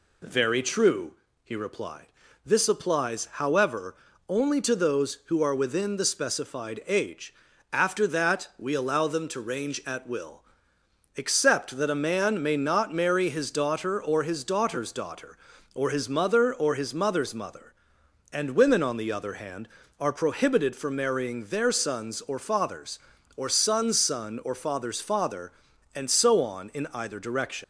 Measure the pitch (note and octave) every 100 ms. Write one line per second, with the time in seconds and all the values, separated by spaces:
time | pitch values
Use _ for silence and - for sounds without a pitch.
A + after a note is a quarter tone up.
0 | _ _ B2 B2 A2+ A#2+ B2+ - G#3+ G#2+
1 | E2 - _ _ _ A2 G#2 - F#2+ D2+
2 | - _ - _ - A3 - G3+ F3+ D#3
3 | B2 A2+ - - C#3+ E3+ G3+ A2+ F#2 -
4 | - _ - G3 C#4+ C#4+ A3+ A3 E3+ C#3+
5 | C#3 - - E3 D3 C3+ C3 D#3 G3+ G3
6 | F#3+ - C3+ - C#3+ C3 A2 A2 - G3+
7 | G#2+ D#2+ - _ _ _ _ C3 F#3 -
8 | G#3 D#3+ E3+ F#3 - - A#2+ D3 B2+ D3
9 | D#3 D#3+ D#3+ C3 A2 C3 C#3+ C#3 - C3
10 | B2 A#2 D#2+ D#2+ _ _ _ _ _ _
11 | _ - - - C4+ F#3+ - C3 D3 D3
12 | D3+ F#3 G3+ G#3 D3+ D3 C#3 F#3 A3 E3
13 | F3 F3+ F3+ D3 C3+ D3 D3 D#3+ F#3 G3
14 | - D#3 D3+ D#3+ B2+ F#3+ A3+ D#3+ G#2+ -
15 | F#2 D#2+ - - - - _ C3 C3+ C#3+
16 | A#2+ C#3+ F#3+ A#3 B3 - D3+ C#3 C3+ C#3
17 | G#3 F3 B2 A2 F#2+ - - _ _ _
18 | _ _ _ D3 C#3+ C3 C#4 A3+ C3+ A#2
19 | A2 G#2 G2+ F#2+ G2+ F#2 A2+ - - _
20 | C#3+ C#3 D#3+ - C#4 B3 C#3 - D3 C3+
21 | C3+ C3 B2+ A#2+ G2+ G3+ A#3+ - D3+ B2
22 | A2 G#2+ - C3 - G#3+ F3 E2 C#2+ -
23 | - _ _ - C3 - - A3 A3+ -
24 | - C3+ G#2+ A#2 C3 B2 D#3 C#3 A#2+ G#2+
25 | - G#3 E3 F#2+ F2 _ _ _ _ C#3+
26 | C3+ - A#3+ G#3+ A#2+ F#2+ G2+ D3 - A#2+
27 | A2+ G#2 A#2+ B2+ B2+ -